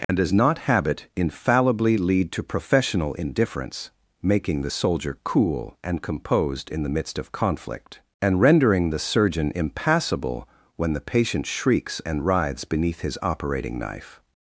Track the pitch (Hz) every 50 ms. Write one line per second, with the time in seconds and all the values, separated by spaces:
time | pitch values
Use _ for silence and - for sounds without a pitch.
0 | - - 90 90 92 73 98 101 117 143 165 - - - 127 101 73 76 71 -
1 | - _ _ 92 90 80 - - - - 120 127 127 127 120 107 113 113 113 104
2 | 90 90 95 92 92 82 - - 98 - - 101 - - - 135 123 - - 92
3 | 78 73 65 - 85 71 65 - 113 - - 69 65 - - - - - _ _
4 | _ _ _ _ - 92 101 104 - - 80 71 69 71 - - - 95 87 73
5 | - 71 69 _ _ - - 139 110 87 73 64 57 53 - _ - 87 87 80
6 | - - 80 71 _ - 131 110 85 71 69 71 - - - 80 73 69 73 80
7 | 76 - - - 71 - - - 113 98 78 - - 57 58 - _ - - -
8 | _ _ _ _ 101 101 95 90 107 139 170 165 135 117 98 90 87 82 78 76
9 | - - - 120 107 98 78 85 76 73 - 87 82 73 - - - 156 160 165
10 | - - - 71 62 64 62 60 - _ _ _ _ _ _ - 82 82 76 71
11 | - - - 120 117 - - 78 67 - - - - 135 120 87 - - - -
12 | - 82 78 73 73 92 92 90 80 71 69 65 - _ 82 78 82 85 82 -
13 | - 73 67 - - 92 78 - 78 71 69 67 67 60 58 60 57 52 50 50
14 | - - - - _ _ _ _